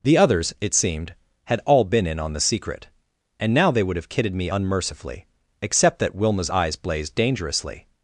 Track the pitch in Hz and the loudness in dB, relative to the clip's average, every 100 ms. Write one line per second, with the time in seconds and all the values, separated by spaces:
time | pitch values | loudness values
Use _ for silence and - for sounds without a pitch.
0 | 135 156 190 92 82 - 101 - 98 78 | 4 4 6 4 -2 -4 -2 0 0 -4
1 | 82 - _ _ - 117 - 139 98 113 | -10 -14 _ _ -4 -4 4 4 4 0
2 | 87 80 78 76 - 110 - - - _ | 0 -4 -6 -2 -2 -2 -6 -12 -16 _
3 | _ _ _ _ 110 123 185 117 92 87 | _ _ _ _ 2 4 4 2 0 -2
4 | - - 110 92 90 98 95 95 - - | -4 -4 -2 -4 -4 -2 0 -2 -4 -10
5 | - 78 _ _ _ _ 107 - 170 - | -12 -12 _ _ _ _ -4 2 2 2
6 | 98 95 110 98 80 90 82 78 90 78 | -4 0 0 0 0 0 -2 -4 -4 -4
7 | 76 - 117 127 80 - 73 - _ _ | -4 -2 0 -2 -4 -6 -8 -14 _ _